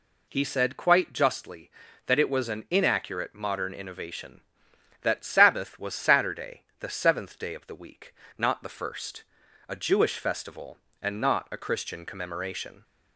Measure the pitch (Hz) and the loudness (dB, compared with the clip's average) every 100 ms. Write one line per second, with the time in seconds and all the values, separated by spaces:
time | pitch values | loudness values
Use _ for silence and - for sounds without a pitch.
0 | _ _ _ 135 139 135 127 - - 180 | _ _ _ -4 -2 0 0 2 4 4
1 | - 123 139 - - 85 80 - - - | 4 2 2 2 -12 -14 -16 -20 -20 -16
2 | - 131 123 131 117 110 - 185 156 101 | 2 4 4 2 -2 -6 0 2 2 0
3 | - 92 87 - 104 98 95 - 95 90 | -2 -6 -6 -4 -4 -2 -4 -6 -10 -8
4 | 85 - 67 76 _ _ _ _ _ _ | -10 -10 -14 -18 _ _ _ _ _ _
5 | 113 110 - - 202 117 95 - 101 - | 0 0 0 8 8 6 -6 -6 -6 -2
6 | - 139 101 82 60 - _ _ 101 - | 4 4 4 -6 -10 -14 _ _ -10 2
7 | 165 143 98 - 90 80 - 82 87 - | 2 2 -6 -8 -8 -8 -10 -14 -14 -16
8 | - _ - - 120 - - - 82 - | -20 _ -20 -2 -2 -2 -8 -8 -8 -8
9 | - - _ _ _ _ - 98 - 208 | -12 -12 _ _ _ _ -10 -8 2 4
10 | 170 - 101 90 - 80 69 - _ _ | 4 2 -4 -4 -8 -12 -14 -16 _ _
11 | 104 104 135 104 - 107 - 113 - 85 | -6 0 0 0 -2 -10 -4 -4 -4 -10
12 | 85 98 90 87 95 92 - 98 _ _ | -10 -8 -6 -6 -6 -8 -12 -14 _ _
13 | _ | _